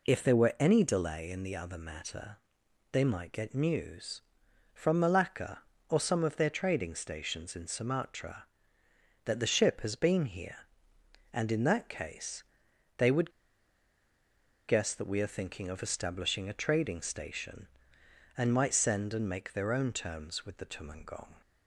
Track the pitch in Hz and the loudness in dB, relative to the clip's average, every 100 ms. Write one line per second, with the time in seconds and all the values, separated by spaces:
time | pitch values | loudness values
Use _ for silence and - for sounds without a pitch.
0 | - 127 - 120 117 - 151 226 170 98 | 4 4 6 6 6 6 6 6 6 4
1 | 82 78 82 92 95 92 87 87 80 78 | 2 -4 -6 -6 -6 -6 -8 -8 -10 -10
2 | - - 107 107 _ _ _ _ _ 131 | -10 -12 -12 -16 _ _ _ _ _ 2
3 | 139 92 87 - 107 131 160 143 80 82 | 2 0 -4 -6 -4 0 0 0 -4 -12
4 | - - _ _ _ _ _ - - 165 | -12 -14 _ _ _ _ _ -2 2 4
5 | 170 190 180 - - 95 _ _ _ 156 | 6 4 2 -4 -10 -10 _ _ _ 0
6 | - 175 160 - 151 - 190 151 85 80 | 2 2 2 2 0 2 0 0 0 -6
7 | - 78 - 80 85 90 80 - 120 131 | -8 -8 -6 -6 -8 -10 -8 -6 -2 -2
8 | - - - - - _ _ _ _ _ | -4 -10 -12 -12 -20 _ _ _ _ _
9 | _ _ - 113 113 - 208 - 110 107 | _ _ -4 0 0 4 4 2 -6 2
10 | 165 185 131 90 87 - - _ _ _ | 4 4 0 -4 -12 -14 -20 _ _ _
11 | _ - _ - 110 110 131 226 - - | _ -20 _ -4 0 2 4 2 -2 -10
12 | 80 - - - _ _ _ _ _ - | -8 -8 -12 -12 _ _ _ _ _ 2
13 | 123 143 165 _ _ _ _ _ _ _ | 4 4 0 _ _ _ _ _ _ _
14 | _ _ _ _ _ _ - 110 101 - | _ _ _ _ _ _ 2 2 2 -6
15 | 98 101 101 - 92 - 92 92 - - | -2 -2 -2 -4 -8 -6 -8 -6 -6 -4
16 | 90 87 90 - 98 - - 156 135 85 | -4 -2 -4 -4 -6 -4 0 0 0 -6
17 | - - 78 - - - - _ _ _ | -8 -8 -8 -10 -10 -14 -20 _ _ _
18 | - - - - 120 123 139 - - 101 | -20 -20 -14 0 4 4 4 2 2 2
19 | 104 110 107 92 - 101 101 127 131 - | 0 -2 -2 -2 -4 -2 0 0 0 -2
20 | 87 80 78 - - - - - 76 78 | -6 -8 -8 -10 -10 -12 -12 -10 -12 -14
21 | 80 - - 87 _ _ | -12 -12 -14 -20 _ _